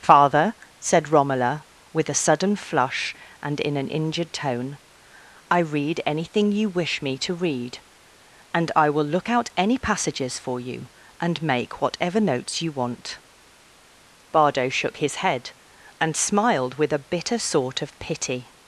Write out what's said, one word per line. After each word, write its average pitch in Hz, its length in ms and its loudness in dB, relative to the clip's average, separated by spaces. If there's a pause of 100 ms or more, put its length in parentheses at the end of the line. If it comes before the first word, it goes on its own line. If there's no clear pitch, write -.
"Father," 151 540 6 (240)
said 156 300 2
Romola, 139 540 2 (300)
with 160 160 0
a 143 140 -2
sudden 190 320 2
flush - 580 -2 (260)
and 147 200 -6
in 147 180 -2
an 135 100 -4
injured 160 460 -4
tone, 131 460 -6 (720)
"I 175 80 4
read 151 480 -2
anything 170 440 0
you 208 180 0
wish 175 340 -4
me 135 160 -4
to - 160 -4
read; 135 480 -4 (680)
and 180 240 0
I 156 140 6
will 147 160 2
look 170 260 -2
out 240 280 0
any 208 200 2
passages - 600 -4
for 123 220 -6
you, 123 280 -10 (300)
and 170 240 -2
make 127 380 -2
whatever 175 400 0
notes 135 400 -2
you 165 100 -4
want." 123 480 -6 (1120)
Bardo 139 380 2
shook - 300 -4
his 147 180 -2
head, 156 340 -4 (480)
and 160 160 0
smiled 185 600 0
with 147 180 0
a 139 120 -2
bitter 175 320 -4
sort 135 440 -2
of - 180 -10
pity. 127 520 -6 (160)